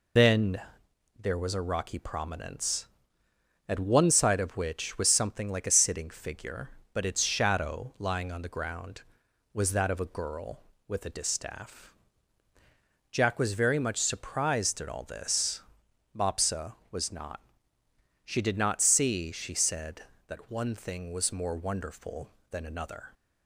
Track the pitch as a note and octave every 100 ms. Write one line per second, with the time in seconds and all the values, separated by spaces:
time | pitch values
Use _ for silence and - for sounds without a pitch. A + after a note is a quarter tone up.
0 | _ A#2+ A#2 A2 G#2 F#2 - - _ _
1 | _ - G#2 F2 F2+ F#2+ F2 E2+ - -
2 | - D#2+ D#2+ D#2+ G1+ - - - - _
3 | _ _ _ _ _ _ - F#2+ F#2+ B2
4 | E3+ - A2 G2 F#2 - E2 - - -
5 | G2 - G#2 - G#2 F#2 G2+ - - E2+
6 | E2 - - - - - C3+ - _ -
7 | F#2+ - - - G#2+ F#2+ D2+ E2 C3 -
8 | F#2+ F#2 F2+ F2 E2+ E2 E2 E2+ F#2 -
9 | - _ _ _ _ - F#2+ G2 F#2+ F2
10 | F2+ - D#2 D2+ - - - _ - G2+
11 | F2 - - - - - A2 - - _
12 | _ _ _ _ _ _ _ _ _ _
13 | _ - A#2+ - A#2 G2 A#2 D3 A#2+ A2
14 | - - - - D3 C3 F#2+ - - -
15 | - - - - - - - _ _ _
16 | _ A2 G2 - - D#2+ D#2+ - _ F#2+
17 | - E2 D2+ - _ _ _ _ _ _
18 | _ _ - B2+ A2 G2 G#2 - - -
19 | C#3 F#2+ E2 - - F2+ - D#2+ D#2 -
20 | - _ _ - - A2+ A#2+ G#2+ - F2+
21 | F2 F2 - F#2+ F2 E2+ F#2 G2 D2+ -
22 | F2 - C3 _ _ F2 D#2+ E2 D#2+ -
23 | - _ _ _